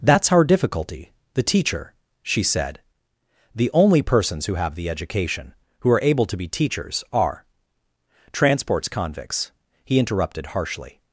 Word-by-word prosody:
"That's 195 - +6
our 175 -2 +8
difficulty, 170 - -1 0.2
the - - +1
teacher," - - 0 0.3
she - - 0
said. - - 0 0.7
"The 120 +1 0
only 175 -1 +7
persons 95 - 0
who 100 - -2
have 85 -4 -3
the 85 -1 -6
education, 80 -2 -5 0.3
who 125 - +3
are 120 - +5
able 145 -5 +3
to 100 - -6
be 90 -1 -7
teachers, 145 - -3
are" - - -1 0.9
"Transports 140 -2 +2
convicts," 80 -4 -5 0.3
he 130 - +2
interrupted 100 -9 -2
harshly. - - -7
120 Hz, 140 wpm, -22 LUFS, 90-145 Hz, 0.9 s, our